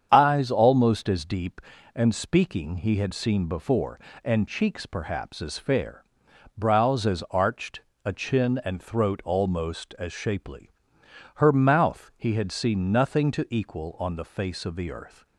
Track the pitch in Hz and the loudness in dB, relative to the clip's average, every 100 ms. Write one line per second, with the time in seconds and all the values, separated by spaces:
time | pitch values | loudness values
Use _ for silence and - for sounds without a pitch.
0 | _ 127 143 143 123 110 117 135 117 107 | _ 6 6 2 0 4 6 6 4 2
1 | - 92 78 95 90 - - - - - | 0 -2 -2 -6 -6 -10 -20 -20 -14 0
2 | 117 - - 175 185 95 73 90 110 101 | 0 0 0 2 2 -4 -6 -4 -2 -2
3 | 101 - 117 104 85 85 - 120 67 - | -2 -4 -2 0 -2 -4 0 0 -2 -10
4 | - - 127 113 98 - 214 - - 92 | -20 -12 -2 0 0 -2 -2 -4 -10 -10
5 | 80 80 - - 78 - - 131 76 - | -6 -8 -8 -10 -10 -8 -2 -2 -2 -14
6 | _ _ _ _ - - 110 107 123 135 | _ _ _ _ -20 -4 2 4 4 2
7 | 104 90 - 92 101 120 - - _ _ | 0 -2 -2 0 0 -2 -14 -16 _ _
8 | - 98 - 131 123 127 95 92 - 113 | -8 -8 -2 0 0 -2 -4 -8 -6 0
9 | 104 98 - 92 98 85 82 82 - - | 0 -2 -2 0 0 -2 -4 -8 -14 -10
10 | 87 - 117 101 - 67 - _ _ _ | -10 -6 -6 -6 -8 -18 -20 _ _ _
11 | _ - - - 151 135 131 151 135 - | _ -20 -20 2 4 6 4 4 2 -2
12 | - _ 120 110 95 - 120 101 92 113 | -20 _ -2 -2 -4 -2 -2 0 2 2
13 | 135 151 147 143 - 113 95 85 80 - | 2 0 0 -2 -4 -4 -4 -8 -10 -6
14 | 90 80 - - 95 90 95 85 87 58 | -6 -6 -8 -6 -6 -6 -8 -6 -8 -8
15 | - - _ | -16 -20 _